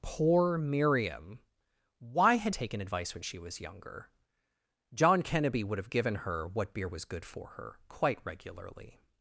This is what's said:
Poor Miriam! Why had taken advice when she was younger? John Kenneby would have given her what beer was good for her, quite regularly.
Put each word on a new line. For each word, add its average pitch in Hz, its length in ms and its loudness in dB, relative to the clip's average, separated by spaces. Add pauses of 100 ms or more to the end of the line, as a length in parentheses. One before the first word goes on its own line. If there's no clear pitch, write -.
Poor 170 560 4
Miriam! 135 800 2 (600)
Why 170 360 4
had 214 200 0
taken 113 280 -4
advice 90 340 -4
when - 100 -10
she - 140 -8
was 85 220 -12
younger? - 500 -14 (840)
John 170 280 6
Kenneby 135 420 2
would 101 140 -2
have 98 120 -8
given 117 260 2
her 85 320 -4
what 101 260 -4
beer 95 140 -4
was - 180 -8
good 87 200 -8
for - 300 -12
her, - 320 -14
quite - 360 0
regularly. 90 760 -14 (200)